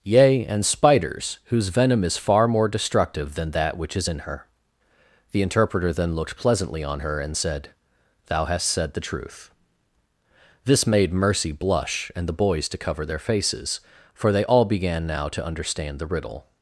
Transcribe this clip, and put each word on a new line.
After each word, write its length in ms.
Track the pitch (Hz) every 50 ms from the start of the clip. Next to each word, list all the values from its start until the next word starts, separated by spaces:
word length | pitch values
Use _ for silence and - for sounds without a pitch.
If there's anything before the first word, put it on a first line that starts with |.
| _
Yea, 400 | 98 104 - 139 135 135 127 110
and 180 | - 104 104 101
spiders 720 | - - - - 147 147 117 85 69 62 - - - - _ _
whose 220 | _ 120 117 104
venom 360 | 95 85 123 127 127 123 113 92
is 140 | 82 -
far 300 | - - - 101 104 113
more 200 | 117 117 110 110
destructive 680 | 107 107 107 - - - 110 87 - - 78 73 73 73
than 160 | 80 82 80
that 260 | 76 80 78 78 69
which 180 | 87 80 78 -
is 140 | 95 87
in 120 | 87 80 73
her.' 260 | - - 71 69 - _ _ _ _ _ _ _ _ _ _ _ _ _ _ _ _ _
The 100 | - 104
Interpreter 500 | 98 90 - 113 110 - - 95 87 87
then 240 | 80 - 85 85 82
looked 220 | 80 78 - -
pleasantly 460 | - - 123 117 95 95 - - 80 76
on 180 | 71 73 71
her, 180 | 73 76 76 73
and 160 | 71 76 78
said: 360 | - - 85 73 73 76 - _ _ _ _ _ _ _ _ _ _ _ _
'Thou 160 | - 80 80
hast 240 | 78 87 90 - -
said 260 | - 95 82 73 -
the 60 | -
truth.' 500 | - - - 69 - - - - - _ _ _ _ _ _ _ _ _ _ _ _ _ _ _ _ _ _ _ _ _ _ _ _
This 200 | 131 139 - -
made 260 | 117 107 104 98 80
Mercy 380 | 87 92 95 101 101 - - 85
blush, 640 | 76 - 90 95 95 76 67 - - - - - -
and 140 | - 87 82
the 120 | 82 82
boys 280 | 104 101 90 78 73 -
to 100 | - -
cover 260 | - 90 82 78 78
their 140 | 78 80 76
faces, 600 | - - 113 101 92 - - - 67 - - - _ _ _ - _ _ _
for 160 | - - 110
they 140 | 98 98 104
all 200 | - 123 123 117
began 420 | 104 107 95 90 90 82 82 82
now 220 | 80 78 73 73 71
to 140 | - - -
understand 540 | 82 80 80 87 - - - 78 73 71 71
the 80 | 80
riddle. 420 | 78 87 78 73 - 53 - - _ _ _